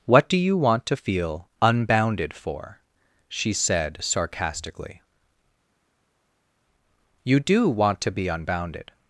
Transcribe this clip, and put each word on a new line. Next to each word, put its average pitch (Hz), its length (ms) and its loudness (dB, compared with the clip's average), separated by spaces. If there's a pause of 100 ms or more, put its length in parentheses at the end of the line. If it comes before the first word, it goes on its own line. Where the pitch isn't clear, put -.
"What 127 260 6
do 185 80 0
you 190 200 0
want 120 300 2
to 143 100 -2
feel 85 540 -4 (140)
unbounded 110 720 2
for?" - 460 -10 (480)
she - 240 -4
said 80 480 -2
sarcastically. - 1000 -6 (2250)
"You 135 160 2
do 202 300 4
want 104 320 2
to 107 100 -2
be 95 160 -4
unbounded." 85 640 -6 (180)